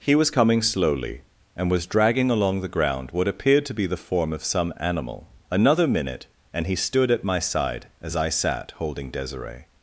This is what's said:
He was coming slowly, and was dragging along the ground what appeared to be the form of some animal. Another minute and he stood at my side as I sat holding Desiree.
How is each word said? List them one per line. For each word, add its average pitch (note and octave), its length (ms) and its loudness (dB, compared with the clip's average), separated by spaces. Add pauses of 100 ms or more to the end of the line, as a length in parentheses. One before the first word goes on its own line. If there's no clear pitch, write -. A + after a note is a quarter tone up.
He C#3 120 4
was D3+ 160 4
coming A2+ 340 4
slowly, C#2 600 0 (340)
and F2+ 120 0
was F2+ 160 2
dragging A#2 460 2
along G2 300 2
the F2+ 140 -8
ground C2+ 360 0
what F2+ 160 0
appeared C#3 380 2
to A#2 100 -8
be G#2 100 0
the F2 120 -2
form E2 360 -2
of D#2 120 -8
some F2 340 -2
animal. D2 480 -4 (240)
Another C#3+ 380 4
minute C#2 380 -2 (260)
and E2 140 -4
he F#2 100 -2
stood C3 340 0
at A#2 140 0
my F#2 160 0
side B1+ 460 -4 (140)
as D#2+ 140 -8
I D#2+ 140 0
sat C#2 480 -4
holding C#2+ 340 -6
Desiree. B1+ 540 -10 (180)